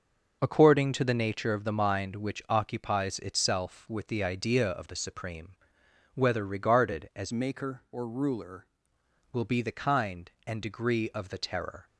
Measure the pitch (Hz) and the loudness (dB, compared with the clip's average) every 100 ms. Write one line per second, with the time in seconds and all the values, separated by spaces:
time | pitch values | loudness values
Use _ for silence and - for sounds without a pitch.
0 | _ _ _ _ 139 - 156 143 139 131 | _ _ _ _ -2 8 10 10 4 0
1 | 127 120 110 104 117 107 107 107 101 98 | 2 2 0 0 -2 -2 0 2 2 2
2 | 98 101 104 - - 110 104 110 - 104 | -2 -6 -6 -8 0 0 0 -8 -2 0
3 | 95 - 98 - - 98 90 - - 110 | 0 -4 -6 -2 0 0 -4 -12 -8 -8
4 | - 110 92 92 113 123 104 87 87 - | -4 -2 -2 -2 0 2 2 -2 -8 -8
5 | - - 92 82 85 - _ _ _ _ | -8 -8 -10 -12 -16 -20 _ _ _ _
6 | _ - 127 113 98 98 107 123 110 80 | _ 0 2 2 -2 -2 4 4 4 -2
7 | - - 98 117 131 - 135 131 _ 123 | -10 -10 -4 -2 -4 -4 -8 -10 _ -10
8 | 120 120 143 117 87 90 _ _ _ _ | -8 -2 -2 -2 -8 -16 _ _ _ _
9 | _ _ _ 120 110 120 113 - - 139 | _ _ _ -4 0 0 0 -2 0 0
10 | 104 87 87 _ - 113 107 104 117 117 | 0 -8 -14 _ -8 -6 -6 -2 0 2
11 | 110 110 92 92 - 92 80 92 - | 0 -6 -8 -10 -6 -4 -6 -10 -20